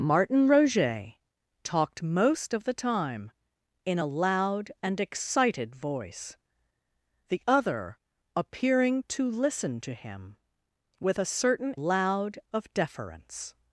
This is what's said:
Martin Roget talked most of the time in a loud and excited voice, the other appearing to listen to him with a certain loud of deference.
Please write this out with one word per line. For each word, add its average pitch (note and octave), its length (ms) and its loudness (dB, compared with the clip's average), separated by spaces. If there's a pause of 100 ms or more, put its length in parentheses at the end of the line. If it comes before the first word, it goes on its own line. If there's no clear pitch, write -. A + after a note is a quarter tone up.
Martin F#3 460 4
Roget F3+ 640 4 (480)
talked - 400 -2
most F#3+ 540 0
of G#3+ 80 -4
the B3+ 100 -4
time C#3+ 560 -2 (560)
in F3+ 140 0
a D#3+ 100 0
loud F#3+ 640 0 (100)
and F#3+ 200 -2
excited F#3 760 0
voice, C3 640 -8 (880)
the F#3 220 -4
other D#3 500 0 (380)
appearing B3+ 720 2
to B3+ 200 -2
listen A3 520 -2
to B2+ 140 -10
him G2 420 -14 (640)
with F#3 180 0
a F#3+ 140 -2
certain B3+ 420 0
loud F#3+ 640 -2 (160)
of A3 200 -6
deference. - 840 -6 (160)